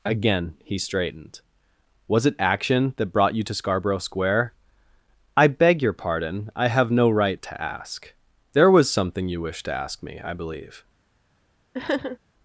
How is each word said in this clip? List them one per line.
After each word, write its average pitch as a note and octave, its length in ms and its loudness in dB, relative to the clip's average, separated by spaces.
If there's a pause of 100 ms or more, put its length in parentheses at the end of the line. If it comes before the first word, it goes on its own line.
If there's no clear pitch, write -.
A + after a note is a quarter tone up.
Again G2+ 600 0
he F#2+ 160 -6
straightened. E2 600 -6 (640)
"Was A#2 180 2
it C#3+ 140 4
action B2+ 580 0
that G2+ 160 -6
brought G2 220 2
you A2 80 -2
to G#2 100 -6
Scarborough G2 460 -2
Square? G2 540 -2 (840)
I D3 80 8
beg D#3+ 380 4
your G#2+ 100 0
pardon! E2+ 640 -6
I B2 140 0
have A#2+ 200 2
no A#2+ 180 4
right G#2 360 2
to - 180 -12
ask. - 500 -12 (420)
There F3 180 6
was E3+ 180 6
something F#2 380 -2
you F2 140 -4
wished D#2+ 240 -8
to D#2 80 -4
ask C#2 280 -8
me, - 220 -14
I E2 100 -8
believe." E2 500 -12 (1600)